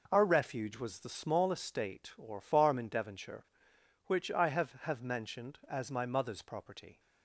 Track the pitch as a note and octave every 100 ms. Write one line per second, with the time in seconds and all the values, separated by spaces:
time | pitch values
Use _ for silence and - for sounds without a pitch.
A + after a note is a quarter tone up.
0 | - G3 G#3 E3 - B2 G#2+ G#2+ A#2+ -
1 | - - D#3 E3 F#3 F3 - - G#2 -
2 | - - A2 G2+ - D3+ D3+ B2+ A2+ A2+
3 | G#2+ F#2+ - - _ _ _ _ _ _
4 | _ F#3 - G3+ E3+ D3+ D3 C3+ - C3
5 | B2 B2 A2 - A#2+ C#3+ - C#3 B2+ B2+
6 | B2 C3 A#2+ G2 - G#2+ - G2+ F#2 -
7 | _ _